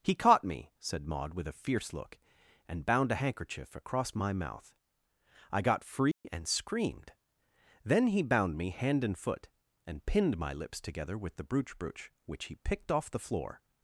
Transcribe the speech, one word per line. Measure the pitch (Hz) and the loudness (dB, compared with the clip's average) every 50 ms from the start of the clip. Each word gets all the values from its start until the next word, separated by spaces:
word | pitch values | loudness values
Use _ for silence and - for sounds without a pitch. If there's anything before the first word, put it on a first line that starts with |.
| _ | _
He | - 190 | 2 0
caught | - - 233 226 - - | 6 8 8 8 8 6
me," | 95 78 62 - - _ _ | -4 -6 -6 -10 -16 _ _
said | - - - 78 73 | -8 -6 -6 -4 -2
Maud, | 78 76 69 69 78 82 | -2 -2 -2 -2 -4 -4
with | 90 78 | -6 -6
a | 76 71 - | -6 -8 -6
fierce | - 139 131 107 - - - | -2 0 0 0 -2 -4 -8
look, | 73 - - - _ _ _ _ _ _ _ _ _ _ | -8 -8 -10 -14 _ _ _ _ _ _ _ _ _ _
"and | - 85 82 73 | -8 -6 -2 2
bound | - 117 127 135 120 | 4 4 4 4 2
a | 113 - | 2 0
handkerchief | 131 139 123 - - - - - 65 - - | 0 -2 -2 -4 -8 -8 -8 -10 -10 -12 -14
across | - _ - - 127 127 - - | -14 _ -2 -2 -2 -2 0 -2
my | 104 98 101 | 0 0 0
mouth. | 98 95 85 64 52 - - - _ _ _ _ _ _ _ _ _ _ _ _ _ - - _ | 0 0 -2 -4 -6 -10 -14 -20 _ _ _ _ _ _ _ _ _ _ _ _ _ -20 -10 _
I | - 101 | -2 0
got | 98 123 110 - - | 4 2 2 2 0
free | - - - 131 143 - _ - - | -10 -2 2 2 2 2 _ -8 -8
and | - 85 80 | -8 -6 -2
screamed. | - - - - - 208 233 220 104 - - - - - _ _ _ _ _ _ _ _ _ _ _ _ _ _ | -2 -2 -2 -2 -4 -2 0 0 -2 -2 -6 -16 -20 -20 _ _ _ _ _ _ _ _ _ _ _ _ _ _
Then | 107 143 220 254 | 2 4 4 6
he | 240 196 202 | 4 4 2
bound | 160 113 127 113 98 87 76 | 2 4 4 4 4 2 0
me | 78 85 92 | 0 -2 -4
hand | 87 - 123 135 143 143 123 | -4 -2 0 2 2 2 2
and | 107 92 | 0 -2
foot, | - - 123 - - - _ _ _ _ _ _ _ _ | -2 -2 -4 -4 -4 -8 _ _ _ _ _ _ _ _
and | 82 80 71 _ | -10 -10 -6 _
pinned | - - 208 202 165 104 | 2 2 4 4 4 2
my | 82 80 69 69 | 0 -2 -4 -4
lips | 73 78 - - - | -6 -8 -10 -10 -10
together | - - 73 80 76 78 98 | -10 -8 -8 -6 -6 -6 -6
with | 110 101 90 - | -6 -6 -8 -8
the | - 78 | -8 -6
brooch | - 127 139 131 - - | -2 -2 -2 -2 -2 -8
brooch | - 87 80 - - - - _ _ _ | -8 -8 -8 -8 -10 -18 -20 _ _ _
which | - 73 - - | -10 -10 -10 -10
he | - - | -12 -14
picked | _ _ - 202 - - - | _ _ -2 -2 -2 -2 0
off | 165 151 - - | 0 0 0 -2
the | - 120 - | -8 -8 -4
floor. | - 120 87 65 50 - - _ _ _ _ | -2 -2 -2 -2 -4 -10 -14 _ _ _ _